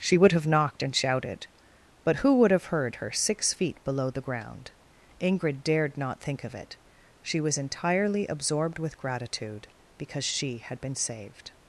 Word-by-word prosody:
She 180 Hz, -, +6 dB
would 200 Hz, +2 st, +9 dB
have 165 Hz, -2 st, +1 dB
knocked 155 Hz, -2 st, +3 dB
and 135 Hz, -, -3 dB
shouted; 130 Hz, -2 st, 0 dB, 0.6 s
but 165 Hz, 0 st, +3 dB
who 275 Hz, 0 st, +5 dB
would 230 Hz, -5 st, +7 dB
have 185 Hz, -2 st, +4 dB
heard 135 Hz, -8 st, -2 dB
her -, -, -8 dB
six 215 Hz, -2 st, +3 dB
feet 180 Hz, -5 st, -4 dB
below 135 Hz, -1 st, -2 dB
the 135 Hz, +1 st, -7 dB
ground? 125 Hz, -5 st, -9 dB, 0.5 s
Ingrid 170 Hz, -7 st, 0 dB
dared 155 Hz, -2 st, +1 dB
not 135 Hz, -2 st, -5 dB
think 140 Hz, -3 st, -6 dB
of -, -, -10 dB
it; -, -, -13 dB, 0.4 s
she 165 Hz, -, -2 dB
was 155 Hz, -1 st, +1 dB
entirely 185 Hz, +8 st, 0 dB
absorbed 155 Hz, +3 st, -1 dB
with 160 Hz, -2 st, -5 dB
gratitude 120 Hz, -4 st, -7 dB, 0.3 s
because 140 Hz, -2 st, -7 dB
she 130 Hz, -3 st, -1 dB
had 125 Hz, +3 st, -11 dB
been 135 Hz, 0 st, -7 dB
saved. 110 Hz, -5 st, -5 dB
145 Hz, 175 wpm, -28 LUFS, 130-170 Hz, 0.6 s, would